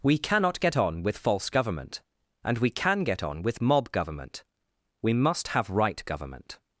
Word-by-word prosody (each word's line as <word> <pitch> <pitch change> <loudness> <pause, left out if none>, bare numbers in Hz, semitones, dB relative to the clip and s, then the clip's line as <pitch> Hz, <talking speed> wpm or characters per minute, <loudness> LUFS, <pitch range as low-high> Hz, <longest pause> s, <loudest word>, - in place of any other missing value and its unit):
We 140 +2 +5
cannot 180 +2 +2
get 170 -4 +2
on 85 -10 +1
with 105 +1 -1
false 100 -1 0
government 100 - -2 0.4
and 120 +2 0
we 125 +1 +3
can 190 - +1
get 95 - -1
on 80 0 -6
with 115 0 -2
mob 135 0 +3
government; 75 -5 -5 0.6
we 110 +1 +2
must 150 +8 +2
have - - 0
right 105 +1 0
government. 70 -4 -9
115 Hz, 175 wpm, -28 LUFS, -, 0.6 s, We